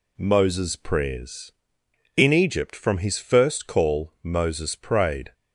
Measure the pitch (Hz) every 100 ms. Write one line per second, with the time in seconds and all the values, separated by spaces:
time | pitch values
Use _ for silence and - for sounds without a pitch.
0 | _ - 95 101 95 90 90 - - 78
1 | 69 64 62 - - _ _ _ _ _
2 | _ - 135 160 185 80 73 - - 92
3 | 101 - - 127 135 - - - 80 76
4 | 78 _ 85 85 82 78 78 - - 113
5 | 87 69 65 _ _